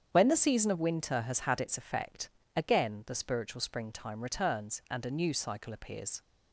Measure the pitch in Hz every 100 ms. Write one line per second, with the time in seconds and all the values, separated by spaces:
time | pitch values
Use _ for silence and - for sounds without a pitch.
0 | _ - 233 330 302 240 208 175 165 165
1 | - 127 117 127 - 127 127 - - 117
2 | - - - _ _ - - 214 117 104
3 | - 123 - 123 104 127 - 123 113 -
4 | 113 107 123 - 185 113 107 - _ 127
5 | 123 147 175 139 - 104 - 107 - 104
6 | 104 - _ _ _